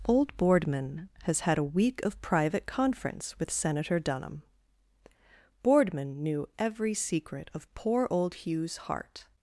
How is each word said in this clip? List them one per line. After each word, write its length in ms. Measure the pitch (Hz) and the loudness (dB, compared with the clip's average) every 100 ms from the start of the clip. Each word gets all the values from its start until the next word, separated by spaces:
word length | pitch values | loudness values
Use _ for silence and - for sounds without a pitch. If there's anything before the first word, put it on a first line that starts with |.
| - | 4
Old 280 | 247 285 | 4 4
Boardman 720 | - 180 180 156 139 135 147 190 - | 2 6 6 4 -2 -4 -8 -12 -6
has 180 | - 160 | -2 0
had 180 | - 156 | 2 2
a 40 | |
week 400 | 143 170 240 254 | 2 2 2 0
of 160 | 208 - | -6 -6
private 420 | - 170 156 - | 0 2 2 0
conference 720 | - - 262 - - - - - | -4 0 0 0 -6 -8 -12 -6
with 140 | 165 | -4
Senator 480 | - 160 147 156 170 | -2 0 -2 0 -2
Dunham. 420 | 156 131 - 151 - _ _ _ _ _ - _ _ - _ _ | 0 -4 -6 -14 -18 _ _ _ _ _ -20 _ _ -20 _ _
"Boardman 640 | 240 294 208 156 139 139 | 4 6 6 0 -6 -4
knew 260 | 156 147 - - | -2 -2 -4 -4
every 380 | 220 220 220 | -4 -2 -4
secret 560 | 214 - 165 - 139 - | -2 -2 -4 -4 -12 -10
of 200 | 156 - | -14 -14
poor 320 | - 220 240 254 | -6 -2 0 0
old 380 | 180 180 - 175 | 0 -2 -4 -4
Hugh's 300 | 160 165 - - | -4 -4 -8 -6
heart. 400 | - - - - _ | -6 -6 -18 -20 _